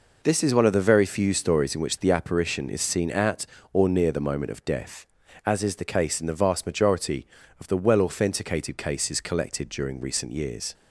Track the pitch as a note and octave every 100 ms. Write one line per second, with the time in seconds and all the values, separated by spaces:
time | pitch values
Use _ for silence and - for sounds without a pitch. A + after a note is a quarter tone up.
0 | _ _ D3+ D#3+ D3+ B2 A2+ G2 F#2+ G#2+
1 | G2 - G2 F#2 - D#2+ C#2 D#2 D2+ -
2 | F#2 F2 - F2 E2 - C2+ - - F#2
3 | E2+ F#2+ G#2+ - - - _ F#2+ F#2+ F2+
4 | E2+ D2 C#2+ C#2+ C#2+ - - C2+ - -
5 | - _ _ - G#2 G#2 G#2 - - G2
6 | D#2 - E2 D#2+ G2 F2 - E2 G#2 F2+
7 | - C#2 - - - _ - F#2 G2+ G#2+
8 | F2+ - G2+ - - D#2+ - C#2+ - C#2
9 | - D#2 - E2+ - - - - C2+ C2
10 | C2 - B1 C#2 C#2+ A1 - - _